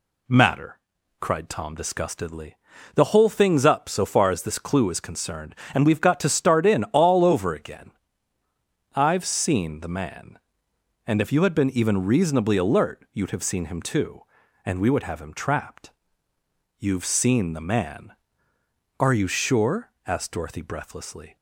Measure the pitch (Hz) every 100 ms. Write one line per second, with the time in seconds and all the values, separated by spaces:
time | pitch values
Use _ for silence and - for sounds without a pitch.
0 | _ _ _ 127 107 - 71 - _ _
1 | _ _ - 80 80 - 78 78 - -
2 | 80 - 85 80 78 _ _ - - -
3 | - 214 220 - 202 156 147 131 - -
4 | 98 120 95 90 - - - 143 101 82
5 | - 82 - 78 76 - - - 147 151
6 | 180 170 147 - 185 160 185 180 104 143
7 | 175 185 175 143 92 76 - 76 - _
8 | _ _ _ _ _ _ _ _ _ -
9 | 147 185 - - - 127 82 78 82 90
10 | 85 67 - - _ _ _ _ _ _
11 | - 104 101 143 190 160 135 123 110 98
12 | 92 135 180 139 107 101 92 185 170 -
13 | _ - 95 98 - 95 80 85 - 156
14 | 95 69 _ _ _ _ - 90 110 139
15 | - 80 78 - - 143 - - - _
16 | _ _ _ _ _ _ _ _ 98 92
17 | - - 123 127 87 80 80 117 78 71
18 | - _ _ _ _ _ _ _ _ _
19 | 135 120 92 - - 123 110 208 - _
20 | - 87 - 87 80 87 82 78 - -
21 | - 90 - _